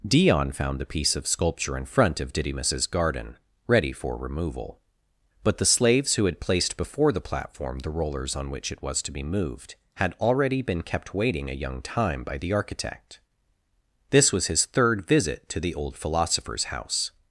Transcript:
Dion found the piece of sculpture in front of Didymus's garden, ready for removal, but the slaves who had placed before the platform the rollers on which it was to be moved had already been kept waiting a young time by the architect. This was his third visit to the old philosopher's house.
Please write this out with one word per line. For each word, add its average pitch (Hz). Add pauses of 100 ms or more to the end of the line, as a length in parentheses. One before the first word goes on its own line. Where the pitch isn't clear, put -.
Dion 101
found 69
the 69
piece -
of 73
sculpture 78
in 67
front 90
of 67
Didymus's 69
garden, 67 (300)
ready 98
for 62
removal, 65 (640)
but -
the -
slaves 123
who 107
had 87
placed -
before 143
the 101
platform -
the 78
rollers 71
on 69
which 67
it -
was 69
to 71
be 71
moved 78 (220)
had 92
already 131
been 85
kept -
waiting 87
a 67
young 65
time 82
by 69
the 87
architect. - (920)
This 139
was 92
his -
third 117
visit 95
to -
the 78
old 71
philosopher's 78
house. - (200)